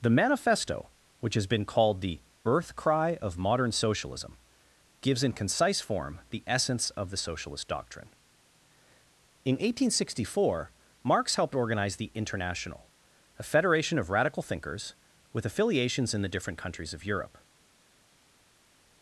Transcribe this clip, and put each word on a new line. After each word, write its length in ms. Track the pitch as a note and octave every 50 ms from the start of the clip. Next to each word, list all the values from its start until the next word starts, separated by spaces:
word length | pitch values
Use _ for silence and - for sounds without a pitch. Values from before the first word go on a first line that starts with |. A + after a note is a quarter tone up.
| A#2
The 60 | A#2
Manifesto, 800 | A#2 C#3+ G3+ C4 D4 - - A#3+ A3 - - - D2+ G#1 - - _ _ _ _ _ _
which 160 | - A2+ -
has 100 | A#2 G2
been 180 | F#2+ B2 G#2+ G2+
called 420 | - - A#2 A2+ G#2+ G2+ F#2
the 180 | G2 F#2 E2 - - _ _ _ _
"birth 320 | A2+ B2+ F3 E3+ - -
cry 420 | - - E3 D#3 D#3 D#3 E3+ E3+ -
of 160 | - G2+ E2+
modern 360 | F2 F#2 G2 A#2+ B2+ B2+ A#2
socialism," 640 | G#2+ - - A2 G#2 - - B1+ B1+ - - - - - _ _ _ _ _ _ _ _ _ _ _ _
gives 240 | - B2+ C3+ A#2+ C#3
in 80 | C3
concise 480 | - - A2 G2 - - E3 G3 G3 -
form 400 | - - G#2+ F2+ C#2 C#2 D2+ F#2 - _
the 140 | - A2 -
essence 440 | - A#2+ B2 - - B2+ A2+ - -
of 200 | - - G2+ F2+
the 60 | F#2+
socialist 500 | F#2 - E2+ D#2+ C#2+ - C#2+ D2 C#2+ -
doctrine. 440 | - E2+ C#2 - - - - - - - _ _ _ _ _ _ _ _ _ _ _ _ _ _ _ - _ _ _ _ _ _ _ _ _ _
In 120 | C3+ C3 -
eighteen 320 | F3+ A3+ A#3 - C#4 A#3
sixty 440 | - - G3+ - - - G#2 - -
four 360 | G#3 G3 C3+ F2+ D#2+ D2 - _ _ _ _ _ _
Marx 320 | _ B2 E3+ A3 B3+ - -
helped 220 | - F3 D3 -
organize 400 | C3 A#2+ A2 A2+ G#2 G2+ G2+ G2
the 160 | - A2 - -
"International," 760 | A2 G#2+ - - G2 F2+ F2+ F2 - - F2 - - - _ _ _ _ _ _ _ _ _ _ -
a 20 |
federation 560 | - - - D3 F3 F#3 D#3+ D#3+ D3 - E3+ C#3+
of 100 | F#2 D#2+
radical 320 | F#2+ G#2+ B2+ D3+ - -
thinkers, 540 | - - G2+ D#2+ - C#2+ D2 G#2 - - - _ _ _ _ _ _ _
with 120 | - A2+ -
affiliations 680 | A2+ - - G#3+ A#3 F#3+ C3 B2 B2 - - B2+ G#2+ -
in 80 | G#2
the 60 | G2+ F#2
different 320 | F#2+ F#2 - - E2+ -
countries 340 | - F#2 E2+ - E2 D#2+ -
of 100 | D#2+ E2+
Europe. 320 | G2+ G#2 F2+ - - - - - _ _ _ _ _ _ _ _ _ _ _ _ _ _ _ _ _ _ _ _ _ _ _ _ _ _ _ _ _ _ _